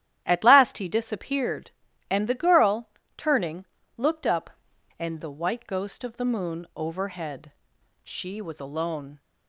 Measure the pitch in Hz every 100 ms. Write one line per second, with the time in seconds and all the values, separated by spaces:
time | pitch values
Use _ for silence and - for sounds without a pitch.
0 | _ _ - 175 226 277 247 - 185 220
1 | - 196 - 277 233 143 - _ _ _
2 | _ 202 208 254 349 349 208 214 240 _
3 | _ - 311 269 170 170 185 _ _ -
4 | 269 320 233 170 - _ _ _ _ _
5 | 165 160 156 143 170 233 - 190 196 -
6 | 247 - 247 226 175 165 175 - 160 170
7 | 196 185 156 139 147 _ _ _ _ _
8 | - - 180 208 180 156 139 151 170 156
9 | 139 143 _ _